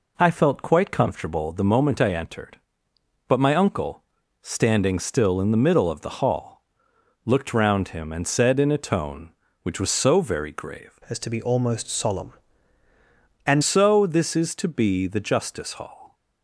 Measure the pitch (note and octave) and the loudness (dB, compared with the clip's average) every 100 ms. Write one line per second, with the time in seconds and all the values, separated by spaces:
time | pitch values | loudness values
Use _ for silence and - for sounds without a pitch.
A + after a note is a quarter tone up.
0 | _ - F3 - D#3 C3 - E3 G3+ - | _ 2 2 4 2 2 2 2 2 0
1 | A2+ - E2 D#2+ D#2 E2+ G2 A#2 D3 C#3+ | 0 -2 -6 -4 -4 0 2 2 2 2
2 | A#2 E2+ E2 - - - _ _ _ _ | 0 0 -6 -12 -16 -20 _ _ _ _
3 | _ _ _ B2+ C3+ D3+ G3 - D2 - | _ _ _ 2 4 4 2 0 -8 -10
4 | _ _ _ _ - - A#2 A2 F#2+ F2+ | _ _ _ _ -14 0 2 4 2 -2
5 | - - G2+ F#2 G2 A2 D3 E3+ F2+ D2+ | -2 0 2 2 2 2 4 2 0 -4
6 | - - C3 E2 - - _ _ _ _ | -10 -4 -2 -2 -8 -20 _ _ _ _
7 | _ _ - A#2 - A#2 G#2+ G2+ F#2+ E2 | _ _ -2 -2 0 2 2 2 -2 -8
8 | D#2 E2 F2 - A#2+ C3+ C#3+ D3 - F#2 | -8 -8 -4 0 2 2 0 -2 -2 -4
9 | D2+ C#2 E2 _ _ _ F#2 - G2 - | -4 -10 -18 _ _ _ -8 -6 -4 0
10 | B2+ F3+ C#3+ D#2 D2+ - D2+ - - _ | 2 2 0 -4 -6 -10 -12 -14 -18 _
11 | - A#2+ A#2 A2+ - B2 B2 A2+ - - | -12 -10 -6 -6 -2 0 0 -2 -6 -4
12 | A2+ F#2+ - - _ _ _ _ _ _ | -4 -4 -8 -18 _ _ _ _ _ _
13 | _ _ _ _ - C#3+ C#3+ G3 G3+ G#3+ | _ _ _ _ 0 2 2 4 6 4
14 | G3 D#3+ D#3 E3 E3 - F#3 D3 G#2+ F#2 | 4 0 0 -2 -2 -4 -6 0 0 2
15 | F#2 G#2 - B2 - - - - - - | -2 -4 -2 -2 -2 -10 -12 -12 -16 -16
16 | - _ _ _ | -20 _ _ _